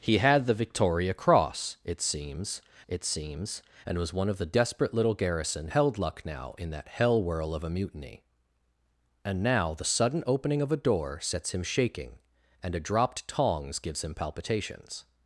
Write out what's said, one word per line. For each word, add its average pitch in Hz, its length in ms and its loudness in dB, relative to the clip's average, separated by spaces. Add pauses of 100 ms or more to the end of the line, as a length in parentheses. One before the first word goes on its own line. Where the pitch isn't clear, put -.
He 110 140 4
had 135 300 6
the 120 80 4
Victoria 92 580 2
Cross - 720 2
it 85 160 -4
seems 73 640 -4 (260)
it 90 160 -4
seems, 76 600 -6 (220)
and 92 100 -2
was 85 160 -2
one 95 160 0
of 101 80 0
the - 80 -4
desperate 120 480 2
little 113 220 2
garrison 82 540 -2
held 139 320 2
Lucknow 78 580 -6
in 82 140 -6
that 73 160 -10
hell 120 340 2
whirl 80 320 -2
of 78 100 -4
a 80 60 -4
mutiny. 85 540 -6 (1000)
And 95 200 -2
now 101 320 2
the - 80 -10
sudden 127 420 2
opening 143 340 0
of 143 120 0
a 156 40 2
door 80 440 0
sets - 340 -6
him 90 80 -2
shaking, 76 560 -2 (460)
and 90 100 -2
a 85 60 -2
dropped 110 480 0
tongs 78 500 0
gives - 260 -6
him 78 120 -6
palpitations. - 880 -6 (220)